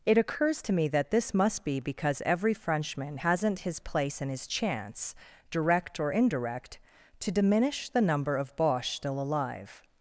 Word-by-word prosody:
It 220 +1 +6
occurs 300 +7 +2
to 210 - 0
me 165 -4 +3
that 145 -1 0
this 230 +1 +2
must 200 +2 +2
be 140 -3 -2
because 140 +2 -2
every 190 +6 +3
Frenchman 150 -6 -3
hasn't 180 +7 +1
his 175 -4 -4
place 145 -3 -3
and 135 -1 -3
his 130 -1 -6
chance, - - -3 0.4
direct 170 +2 +1
or 150 -2 0
indirect, 125 - 0 0.4
to 210 - -2
diminish 210 +8 +3
the 245 - +2
number 145 -7 +2
of 140 0 -5
Boches 150 -6 +2
still 140 -1 -4
alive. 140 -8 -4
155 Hz, 170 wpm, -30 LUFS, 140-205 Hz, 0.4 s, It